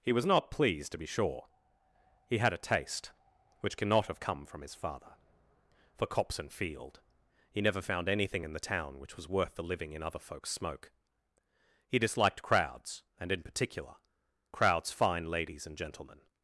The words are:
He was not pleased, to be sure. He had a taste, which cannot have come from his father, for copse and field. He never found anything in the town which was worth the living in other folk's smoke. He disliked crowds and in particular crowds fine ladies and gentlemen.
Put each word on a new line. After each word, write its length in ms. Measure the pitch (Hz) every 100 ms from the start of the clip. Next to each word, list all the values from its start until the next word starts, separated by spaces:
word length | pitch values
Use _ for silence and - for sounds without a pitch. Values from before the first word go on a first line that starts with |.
He 80 | -
was 140 | 120
not 260 | 165 180 -
pleased, 400 | - 135 78 69
to 60 | 80
be 80 |
sure. 420 | 78 - 95 - - _ _ _ _ _ _ _ _
He 120 | 117
had 140 | 117
a 40 | 87
taste, 540 | - 98 - - - _ _ _ _ _
which 180 | 101 -
cannot 300 | 104 110 98
have 120 | 90
come 260 | - 78
from 160 | 73 76
his 120 | 71
father, 400 | - 85 69 - - _ _ _ _ _ _ _
for 120 | - 117
copse 320 | - - -
and 120 | 76
field. 500 | - 90 69 65 - _ _ _ _ _
He 100 | 104
never 200 | 104 95
found 280 | 92 90 87
anything 360 | 104 98 98
in 100 | 78
the 120 | 78 -
town 340 | 92 73 67
which 180 | 69 -
was 100 | 78
worth 280 | 95 90 -
the 80 |
living 280 | 85 87 78
in 120 | 78
other 160 | 80 78
folk's 320 | - 73 -
smoke. 400 | - 85 71 - _ _ _ _ _ _ _ _ _ _
He 120 | 123
disliked 440 | 110 - 98 -
crowds 600 | - 104 73 62 - - _ _
and 120 | 87
in 100 | 92
particular 540 | - - 127 - 69 - _ _ _ _ _
crowds 400 | - 104 82 -
fine 340 | - 107 85 82
ladies 400 | 85 78 73 80
and 100 | 78
gentlemen. 440 | 78 - - 71 _ _